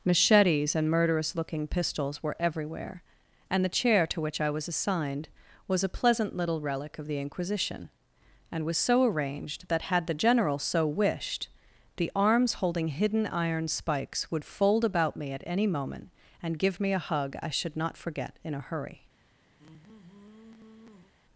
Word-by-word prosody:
Machetes 175 -5 +6
and 155 -1 +1
murderous 165 -1 +2
looking 160 -2 -4
pistols 150 -4 -2
were 150 - -2
everywhere, 170 +2 -4 0.5
and 190 0 +3
the 185 - +1
chair 205 -3 +4
to 160 - -3
which 155 0 -3
I 150 - +2
was 150 0 -3
assigned 160 -4 -1 0.4
was 185 -1 +1
a 190 - -3
pleasant 235 -4 +3
little 170 -2 -1
relic 145 0 -5
of 150 - -8
the 150 -1 -3
Inquisition, 180 +8 -4 0.6
and 160 -2 -3
was 165 0 +3
so 245 +1 +6
arranged 150 - -2
that 165 -2 0
had 175 -2 0
the 165 - -1
General 220 -4 +3
so 160 +2 +1
wished, 205 - -1 0.5
the 170 -2 -1
arms 225 +5 +4
holding 170 -3 -1
hidden 210 +8 0
iron 165 -2 -1
spikes 150 -3 -2
would 160 -2 -2
fold 205 +6 +2
about 175 -8 +1
me 140 -2 -6
at 135 - -8
any 190 +5 0
moment 145 -8 -4 0.3
and 165 -1 -4
give 190 +2 0
me 195 -1 +1
a 190 - +1
hug 145 -6 -3
I - - -4
should 155 +2 -2
not 165 +1 -2
forget 150 -7 -7
in 155 -3 -5
a 140 - -6
hurry. 125 - -8
165 Hz, 165 wpm, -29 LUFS, 150-190 Hz, 0.6 s, Machetes